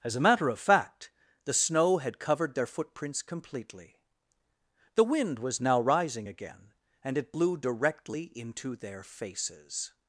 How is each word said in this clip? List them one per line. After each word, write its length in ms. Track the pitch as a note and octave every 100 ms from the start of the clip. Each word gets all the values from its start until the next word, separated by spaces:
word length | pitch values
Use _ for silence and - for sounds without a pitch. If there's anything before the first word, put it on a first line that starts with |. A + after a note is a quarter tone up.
As 120 | A#2+
a 60 | A#2
matter 280 | F3+ A#3+ D3
of 100 | G#2+
fact, 520 | - G3 - _ - _ _ _
the 80 | -
snow 440 | C3 - D#3+ F3 F#3
had 220 | C3 -
covered 360 | - D3+ D#3+
their 100 | C3
footprints 560 | A#2+ - D#3 - C#3+ C#3+
completely. 760 | - E3+ - C3+ G#2+ F#2+ E2+ _ _ _ _ _ _ _ _ _ _
The 80 | -
wind 360 | A3+ D#4 A3 A#2+
was 220 | B2+ A#2
now 180 | B2+ B2
rising 480 | A#2+ D#3+ E3 A#2 G#2
again, 460 | F#2+ F#2 F2+ G2+ _ _ _
and 140 | C3+ C3+
it 140 | C3
blew 260 | D#3 F3 F3
directly 720 | C3 A#2 D3 D#3+ - D3+ E3+ A#2
into 400 | A#2 A2+ C3 A#2
their 280 | G#2 G2
faces. 920 | - - G#2 F2+ - D#2+ D2 - - _